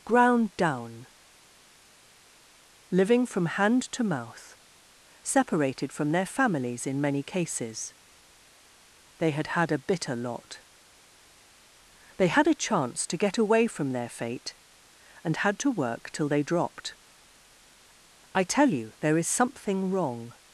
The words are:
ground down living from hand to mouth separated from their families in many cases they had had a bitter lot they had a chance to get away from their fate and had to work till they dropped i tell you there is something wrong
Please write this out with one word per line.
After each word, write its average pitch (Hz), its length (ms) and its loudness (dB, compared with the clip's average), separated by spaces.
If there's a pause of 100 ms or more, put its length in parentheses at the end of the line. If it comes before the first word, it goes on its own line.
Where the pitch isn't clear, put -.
ground 240 540 4
down 120 480 -2 (1900)
living 220 340 4
from 180 200 -2
hand 214 360 2 (120)
to 254 100 -4
mouth 127 520 -6 (680)
separated 147 680 0
from 147 200 -2
their 185 140 2
families 135 600 -2
in 139 140 -2
many 139 240 -2
cases - 680 -6 (1200)
they 165 140 0
had 151 160 -4
had 170 220 0
a 151 80 0
bitter 151 380 -4
lot 120 460 -10 (1600)
they 185 100 4
had 302 200 4
a 330 80 4
chance - 520 -2
to 170 120 -4
get 202 180 0
away 226 300 4
from 147 240 -4
their 120 180 -4
fate - 480 -8 (680)
and 160 140 0
had 202 240 0
to 285 100 0
work 127 420 -4
till 151 160 -2
they 147 140 2
dropped - 540 -4 (1400)
i 190 80 2
tell 262 260 4
you 113 300 -4
there 156 180 2
is 165 100 0
something 190 600 -2
wrong 120 420 -4 (220)